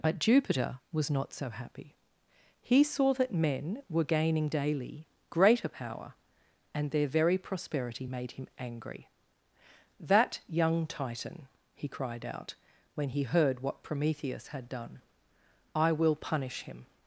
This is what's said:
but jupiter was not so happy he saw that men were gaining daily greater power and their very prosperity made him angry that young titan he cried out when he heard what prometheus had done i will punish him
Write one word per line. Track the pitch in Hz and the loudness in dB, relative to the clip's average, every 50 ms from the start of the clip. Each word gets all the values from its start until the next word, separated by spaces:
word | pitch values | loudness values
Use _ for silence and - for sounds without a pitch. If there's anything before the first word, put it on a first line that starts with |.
but | - 160 156 156 | 2 0 0 2
jupiter | - 214 240 277 269 - - 135 120 127 127 - _ _ | 4 6 6 4 4 2 0 0 0 -2 -4 -10 _ _
was | - 156 147 - | -4 -2 0 0
not | 147 135 - - - | 0 -2 -2 -4 -8
so | - 143 123 | -8 -8 -8
happy | 104 107 127 - _ - - 147 _ _ _ _ _ _ _ _ _ _ _ _ _ _ | -8 -10 -12 -12 _ -16 -18 -18 _ _ _ _ _ _ _ _ _ _ _ _ _ _
he | _ - 247 269 294 | _ 4 6 6 6
saw | 285 - - 269 269 262 | 4 4 2 2 2 4
that | 262 254 - - | 2 0 0 2
men | 165 160 151 139 127 139 160 202 277 - _ | 0 0 0 0 -2 -4 -6 -6 -8 -8 _
were | 160 165 156 | 0 0 2
gaining | - 160 156 160 160 160 156 156 147 | 2 2 2 2 2 2 0 0 0
daily | 151 147 139 147 151 139 123 123 - 143 160 _ _ _ _ _ | -2 0 0 0 -2 -2 -4 -8 -10 -14 -16 _ _ _ _ _
greater | - 165 185 208 240 233 - 151 | 2 6 6 6 6 6 2 -6
power | - - 123 113 113 - - - - _ _ _ _ _ _ _ _ _ _ _ - | -6 -6 -8 -8 -8 -10 -10 -14 -16 _ _ _ _ _ _ _ _ _ _ _ -4
and | 151 147 143 | -4 -2 0
their | 143 151 147 135 | 0 0 0 2
very | 135 160 160 170 185 185 | 2 2 4 4 2 0
prosperity | - - 196 175 - - - 139 123 120 117 - 131 | -2 -6 -8 -8 -6 -4 -4 -4 -4 -4 -6 -8 -8
made | 127 127 127 127 123 | -6 -6 -6 -6 -6
him | - - 127 - _ - | -8 -10 -12 -12 _ -10
angry | 131 120 120 117 - 113 - - - _ _ _ _ _ _ _ _ _ _ _ _ - - - _ _ _ _ | -8 -8 -8 -8 -10 -10 -12 -12 -14 _ _ _ _ _ _ _ _ _ _ _ _ -20 -20 -20 _ _ _ _
that | 165 139 196 214 240 - - - _ | 0 4 4 4 4 4 -2 -14 _
young | - 170 165 165 165 165 165 160 | -4 0 2 4 4 4 2 0
titan | - - - 139 120 117 - - - - - 131 - _ _ _ _ _ | -2 -4 -6 -4 -6 -6 -8 -8 -10 -10 -10 -16 -18 _ _ _ _ _
he | - - 135 | -8 -8 -8
cried | - - 139 120 117 120 113 | -4 -4 -4 -4 -4 -6 -6
out | 120 - - - - - _ _ _ _ _ _ _ _ | -8 -8 -8 -10 -12 -14 _ _ _ _ _ _ _ _
when | - 147 135 | -4 -4 -2
he | 120 143 139 | 0 -2 0
heard | 113 123 175 156 139 127 123 | 4 4 4 6 4 2 0
what | 127 139 - - - | -4 -6 -6 -6 -6
prometheus | - 151 139 147 156 156 - - 131 123 120 - | -4 -2 0 2 0 0 0 -4 -6 -6 -6 -8
had | - - 135 120 | -10 -10 -10 -8
done | 120 131 120 117 120 127 131 _ _ _ _ _ _ _ _ _ _ _ _ _ _ _ | -8 -8 -8 -8 -10 -12 -16 _ _ _ _ _ _ _ _ _ _ _ _ _ _ _
i | 156 160 165 | 2 4 4
will | 160 151 165 160 151 | 4 4 4 4 4
punish | - - - 165 147 135 131 - - - | 2 -2 -2 -2 -2 -2 -4 -8 -10 -10
him | - 123 123 131 _ _ _ _ | -12 -14 -14 -16 _ _ _ _